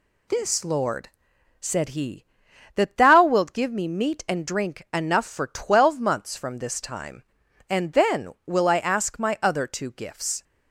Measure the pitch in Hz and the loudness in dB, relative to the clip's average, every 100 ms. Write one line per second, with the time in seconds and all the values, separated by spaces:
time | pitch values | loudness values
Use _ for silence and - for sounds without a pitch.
0 | _ _ _ 480 440 - 170 151 127 69 | _ _ _ -4 -2 -4 -2 -2 -2 -4
1 | - _ _ _ _ _ - 185 143 143 | -10 _ _ _ _ _ -4 -2 -2 -6
2 | 131 98 _ _ _ _ - - 202 - | -8 -10 _ _ _ _ -8 -2 -2 4
3 | 254 330 339 233 175 - 247 226 170 175 | 8 8 8 4 0 -4 -4 -4 -4 -2
4 | 269 311 - 175 156 190 196 151 - 165 | -4 -4 -4 -6 -4 -4 -4 -8 -8 -6
5 | 160 180 - - 139 - - 208 285 285 | 0 0 0 -8 -8 -8 2 4 4 2
6 | 226 131 - - 131 123 120 - - 113 | -2 -2 -6 -10 -10 -8 -8 -8 -10 -12
7 | 73 64 _ _ _ _ _ 190 170 262 | -12 -16 _ _ _ _ _ -4 2 2
8 | 427 208 92 - - 180 175 170 175 202 | 2 0 -6 -16 -2 2 4 2 0 -2
9 | - - 220 220 196 151 127 - 131 - | -4 -4 -6 0 -2 -2 -6 -8 -10 -10
10 | 101 - - - _ _ _ | -14 -10 -8 -8 _ _ _